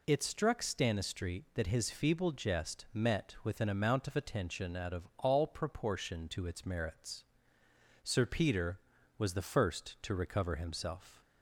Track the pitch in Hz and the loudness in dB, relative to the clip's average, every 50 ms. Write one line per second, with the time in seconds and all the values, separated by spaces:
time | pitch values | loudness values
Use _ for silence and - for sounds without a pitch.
0 | _ - 147 135 - - - - 208 220 240 - - - - - 139 117 107 101 | _ 2 2 2 2 -4 -2 2 4 4 4 2 -2 -6 0 2 2 4 4 2
1 | 92 - - - 95 90 87 95 - _ _ - 110 90 117 123 107 - - - | 0 -2 -4 -4 -2 -2 -2 -4 -8 _ _ -2 0 2 2 2 0 0 -2 0
2 | - 151 170 165 185 175 143 - - 107 90 82 78 - - - - - - 107 | 2 2 2 2 0 -2 -2 -2 0 0 2 2 0 -4 -10 -12 -14 -8 -4 2
3 | 110 117 107 95 - - - - - 110 101 - 113 104 101 98 104 113 127 135 | 4 4 4 2 0 -8 -18 -6 -4 -4 -2 0 0 0 0 2 2 2 2 0
4 | - 143 - 143 - - - 107 92 85 - - 98 87 85 90 90 90 90 87 | -2 -2 -4 -4 -4 -2 -4 -4 -4 -4 -4 -4 -4 -4 -4 -4 -4 -4 -4 -6
5 | 90 - _ - - 131 135 143 156 151 - - 160 143 - - - 110 95 - | -8 -10 _ -2 2 4 4 4 4 2 -2 -6 -6 -6 -4 -4 -2 -2 -2 -2
6 | - - - 82 82 82 - - 90 85 82 - - 95 90 87 82 78 - _ | -4 -6 -6 -6 -6 -6 -4 -4 -4 -4 -6 -6 -6 -4 -2 -2 -2 -4 -6 _
7 | - - - - - _ _ _ _ _ _ _ _ _ _ _ _ _ - _ | -12 -12 -12 -12 -14 _ _ _ _ _ _ _ _ _ _ _ _ _ -20 _
8 | _ - - 135 120 - - - 170 151 107 92 85 87 90 - _ _ _ _ | _ 0 2 2 2 2 2 2 2 4 4 2 0 -2 -4 -6 _ _ _ _
9 | _ _ _ - 110 98 90 98 92 - - 147 117 87 - - - - - _ | _ _ _ -2 -2 0 0 -2 -4 2 4 4 4 4 2 -4 -12 -14 -16 _
10 | - - 104 90 90 - - 104 92 87 82 82 87 85 82 - - 85 82 87 | -6 -4 -2 -2 -2 0 0 0 0 0 -2 -4 -4 -6 -6 -6 -6 -6 -6 -8
11 | - - - - _ _ _ _ | -12 -20 -20 -20 _ _ _ _